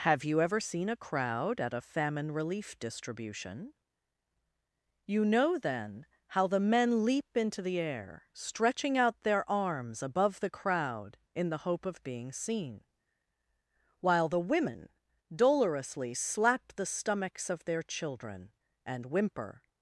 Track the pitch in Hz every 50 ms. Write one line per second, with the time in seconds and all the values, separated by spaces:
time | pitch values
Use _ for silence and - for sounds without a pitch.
0 | - 165 156 135 147 151 151 156 165 175 202 220 - - - 170 180 208 233 -
1 | - - - 139 127 120 117 117 143 196 240 - 123 120 123 120 - - - 165
2 | 151 147 147 147 147 151 147 156 156 165 185 214 202 - - _ - 117 - -
3 | - - 113 110 113 107 104 - - 92 92 131 196 285 - _ _ _ _ _
4 | _ _ _ _ _ _ _ _ _ _ _ _ _ _ _ _ _ _ _ _
5 | _ - 202 214 214 208 208 233 269 320 359 302 - 151 131 120 107 104 98 110
6 | 139 _ _ _ _ _ - 190 190 180 196 190 196 208 226 240 240 240 240 226
7 | 214 233 262 277 - _ _ 240 226 214 - - 180 185 180 175 165 156 135 117
8 | 98 92 78 - _ _ _ - - - - - 226 233 262 - - 285 269 262
9 | 247 240 220 _ - 214 208 202 - - 202 202 196 185 160 131 120 117 113 -
10 | 139 135 131 180 196 208 196 - - 185 - - - 196 180 170 151 131 120 107
11 | 101 98 - _ _ _ _ 156 180 170 160 151 - 180 175 170 - 190 170 -
12 | _ 143 123 120 120 131 127 - - - 226 220 170 131 107 101 _ _ _ _
13 | _ _ _ _ _ _ _ _ _ _ _ _ _ _ _ _ _ _ _ _
14 | - 180 175 170 165 156 175 175 175 185 285 349 302 160 117 90 78 - _ _
15 | _ _ _ _ _ _ 165 156 233 262 294 285 240 185 151 139 131 - - 147
16 | 131 120 123 - - - - 214 214 233 247 254 _ - - - 190 - - -
17 | - 220 208 202 190 185 _ - - - 180 165 - - 165 165 156 - - -
18 | 170 151 131 113 - 110 101 90 90 98 _ _ _ _ _ _ _ - 127 123
19 | 120 127 147 190 214 196 _ - 113 95 - - _ _ _ _